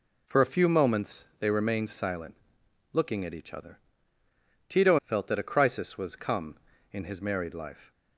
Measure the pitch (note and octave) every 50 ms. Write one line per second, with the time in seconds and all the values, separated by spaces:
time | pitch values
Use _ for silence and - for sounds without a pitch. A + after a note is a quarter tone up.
0 | _ _ _ _ _ _ - C3+ C3 - - F3+ F3 E3+ E3 D#3+ C#3+ B2 A2+ G#2+
1 | G2+ - - - - _ _ _ G#2+ G#2+ G#2 G#2+ G#2 A2+ A2+ A2 A2 G#2 - -
2 | A2 F#2 F2+ E2+ E2 D#2 - _ _ _ _ _ _ _ _ _ _ _ - D#3
3 | D#3+ - A2+ G2+ F#2 E2+ E2 D#2+ - - - D#2+ D#2 D#2+ - _ _ _ _ _
4 | _ _ _ _ _ _ _ _ _ _ _ _ _ _ - F#3 G3 F#3 F3 C#3+
5 | _ - A2+ G#2 F#2+ - A2+ G2+ - - - C#3+ C#3 B2 - - F2+ - - -
6 | F#2+ F2 - _ - - F#2+ F2 E2 D#2 C#2 _ _ _ _ _ _ _ - G#2
7 | F2+ F2 G2+ F2 G2 G2+ G2+ F#2 F2 E2 D2+ E2 D#2 D2 C#2+ - - _ _ _
8 | _ _ _